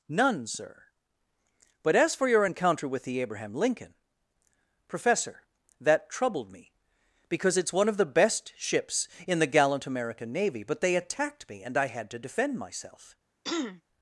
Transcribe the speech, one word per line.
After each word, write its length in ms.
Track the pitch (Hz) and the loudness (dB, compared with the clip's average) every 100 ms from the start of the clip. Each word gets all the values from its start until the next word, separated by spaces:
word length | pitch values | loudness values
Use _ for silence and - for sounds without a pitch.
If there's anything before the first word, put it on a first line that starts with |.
| - | -4
"None, 400 | 156 269 180 113 | 2 2 0 -6
sir. 360 | - 104 - _ _ _ _ _ _ _ _ _ _ | -12 -12 -18 _ _ _ _ _ _ _ _ _ _
But 120 | 156 | 4
as 200 | 190 320 | 6 4
for 120 | - 262 | 2 4
your 180 | 226 | 4
encounter 440 | 196 160 180 165 143 | 4 2 2 2 -2
with 160 | 131 | -6
the 160 | - 127 | -4 -4
Abraham 340 | 123 104 107 | -4 -6 -8
Lincoln?" 400 | 117 247 233 82 _ _ _ _ _ _ _ _ _ _ | -2 -2 -2 -10 _ _ _ _ _ _ _ _ _ _
"Professor, 540 | 175 240 226 - - _ _ _ _ | -2 2 2 -2 -12 _ _ _ _
that 300 | 127 156 - | 4 4 2
troubled 420 | - 247 175 98 | -2 -2 -2 -10
me, 220 | 92 - _ _ _ _ _ _ | -16 -20 _ _ _ _ _ _
because 300 | 165 190 180 | 0 2 2
it's 140 | - | 0
one 160 | 175 208 | 0 0
of 100 | 202 | 2
the 80 | 165 | 2
best 480 | 160 214 - - - | 4 4 2 -8 -12
ships 520 | - 151 - - - - - | -2 -2 -2 -6 -6 -12 -4
in 140 | 170 | 0
the 60 | 156 | 4
gallant 400 | 151 143 139 135 | 4 4 2 -4
American 460 | 131 117 113 117 | -6 -6 -8 -8
navy, 300 | 139 202 117 | -4 -4 -4
but 180 | 101 - | -8 -2
they 160 | 185 180 | 0 0
attacked 540 | 175 - 294 - - | -4 -6 -6 -8 -18
me 120 | 101 | -14
and 140 | 117 131 | -4 -2
I 120 | 139 | -2
had 220 | 120 107 | -6 -10
to 60 | 120 | -12
defend 400 | 123 - 277 226 | -8 -4 -4 -4
myself! 560 | 95 - - - - _ _ _ - 339 240 180 _ _ | -10 -12 -16 -20 -20 _ _ _ -6 -6 -6 -10 _ _